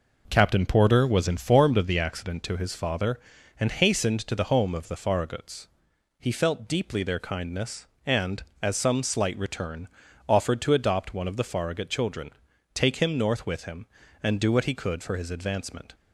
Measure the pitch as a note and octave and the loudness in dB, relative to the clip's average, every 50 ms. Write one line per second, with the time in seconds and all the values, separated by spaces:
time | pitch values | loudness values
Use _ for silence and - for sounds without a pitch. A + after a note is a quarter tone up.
0 | _ _ _ _ _ - - A#2 G#2 - - G2 F#2 - - A2+ G#2 G#2 A#2 B2 | _ _ _ _ _ 2 4 4 6 6 4 2 2 4 4 6 6 6 6 4
1 | C3 C3 A2 F#2 E2 F2+ F2 D#2+ - - A#2+ C3+ D3 D3+ B2 G#2 F2+ F2 F2+ E2+ | 4 4 2 2 2 2 -2 -2 2 6 6 6 8 6 4 2 2 2 0 0
2 | E2 E2 - - - F#2 F2 E2+ - - F#2 F2+ F#2 F2+ - - - E2 E2 E2+ | 0 -2 -4 -8 -8 -8 -8 -8 -6 -6 -4 -4 -4 -6 -6 -6 -4 -4 -2 -2
3 | G2+ A2+ B2 - _ - - - - - _ - A2 A2+ - - F3 G3+ G3+ - | -2 -2 -2 -4 _ -20 -20 -20 -20 -20 _ -2 -2 -2 2 4 4 4 4 2
4 | - A2+ A2 A2 - - G#2+ F#2+ F#2+ - C3+ C3 G#2+ F#2 F2 E2 - - E2 - | 0 0 0 0 -2 -4 -2 -2 0 2 2 2 2 2 -2 -4 -6 -8 -10 -4
5 | - G2 G2 F2+ E2 D2+ - D2+ _ - - - - _ _ _ _ _ _ _ | 0 0 0 0 0 -4 -8 -12 _ -14 -16 -16 -16 _ _ _ _ _ _ _
6 | _ _ _ _ - B2 A#2+ - E3+ E3 D3+ - A2+ - D3+ F3 F#3+ _ - G#2 | _ _ _ _ -4 -4 -2 2 0 0 0 -2 -4 -4 -4 -4 -2 _ -4 -4
7 | F#2 F#2 F2+ E2+ - - G2 F2+ F2 F2 F2 F#2 A2 - - - - _ _ _ | -2 -2 -4 -4 -4 -6 -6 -6 -4 -6 -4 -6 -6 -6 -8 -16 -18 _ _ _
8 | _ C#3 C3 A2 F#2 F#2 G2 - - _ _ _ - G2+ G2 - - C3 B2 C3 | _ 0 0 0 0 -2 -6 -8 -10 _ _ _ -4 -2 -2 0 0 0 0 0
9 | C3 - - A#2 G2+ F#2 - - G2 - - - F#2 E2 D#2+ E2 F2+ - _ - | -2 -2 0 0 0 0 0 -4 -6 -6 -4 -6 -8 -8 -8 -10 -12 -14 _ -20
10 | - - - _ _ - G#2+ G2+ - - B2 A#2+ - D3 D3 C#3 A#2+ A2 F#2 F#2+ | -20 -20 -20 _ _ 4 4 4 4 2 -2 0 2 2 2 2 2 0 0 0
11 | - - - F#2+ F2+ F#2 G2 A#2 A#2 - - F#2 E2+ E2 E2 F#2+ G2 - - - | -2 -4 -6 -4 -4 -4 -2 -4 -6 -4 -2 -4 -4 -4 -4 -6 -6 -4 -2 -2
12 | B2 G#2 E2+ E2 D2 D2 - _ _ _ _ _ _ _ _ - C#3+ C3 - - | -2 -2 -4 -8 -12 -12 -16 _ _ _ _ _ _ _ _ 2 2 2 4 2
13 | E3 E3 D#3+ C3+ A2 G#2+ A#2+ - - G2 E2+ - - - E2 F2 E2 _ _ - | 0 0 2 0 2 2 0 0 -2 -6 -6 -6 -8 -12 -12 -12 -14 _ _ -20
14 | - - _ _ - G#2+ G#2+ G2+ G#2 G#2+ A2+ B2 - - C3 - - G2+ E2+ E2+ | -20 -20 _ _ -2 -2 0 2 2 4 4 2 2 0 -6 -4 -4 -4 -4 -4
15 | - - G2 F2+ F2 E2+ F2+ E2+ F2+ G2 G2 F#2+ - - - - - - - _ | -6 -8 -6 -6 -6 -6 -8 -6 -4 -4 -4 -4 -6 -8 -14 -14 -16 -18 -20 _
16 | _ _ | _ _